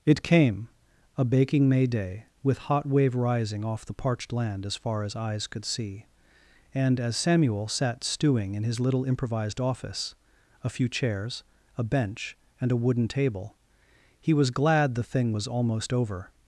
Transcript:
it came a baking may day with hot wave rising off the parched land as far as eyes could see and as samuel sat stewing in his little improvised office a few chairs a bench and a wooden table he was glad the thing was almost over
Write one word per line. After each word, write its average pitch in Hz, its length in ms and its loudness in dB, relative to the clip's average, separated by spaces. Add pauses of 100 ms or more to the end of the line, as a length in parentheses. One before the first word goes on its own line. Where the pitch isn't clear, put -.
it 151 200 4
came 120 440 4 (480)
a 139 80 0
baking 135 460 4
may 131 160 4
day 110 400 -4 (180)
with 135 140 2
hot 147 300 -2
wave 135 260 2
rising 117 500 -2
off 110 220 -6
the - 80 -10
parched - 400 -4
land 107 320 -4
as 101 100 -6
far 107 280 -4
as 104 120 -6
eyes 110 300 -4
could - 180 -10
see 104 440 -8 (680)
and 131 260 2
as 120 160 -2
samuel 131 520 2
sat 120 360 -4
stewing 110 520 0
in 104 80 -4
his 113 160 -2
little 131 260 0
improvised 113 560 -2
office 123 540 -6 (480)
a 120 80 -2
few 123 180 0
chairs 110 540 -4 (340)
a 123 60 -2
bench 113 520 -2 (240)
and 123 120 0
a 123 60 2
wooden 117 300 2
table 107 480 -4 (640)
he - 140 2
was 143 160 4
glad 147 460 2
the 123 80 -2
thing 120 300 0
was 104 160 -2
almost 117 440 0
over 104 380 -2 (180)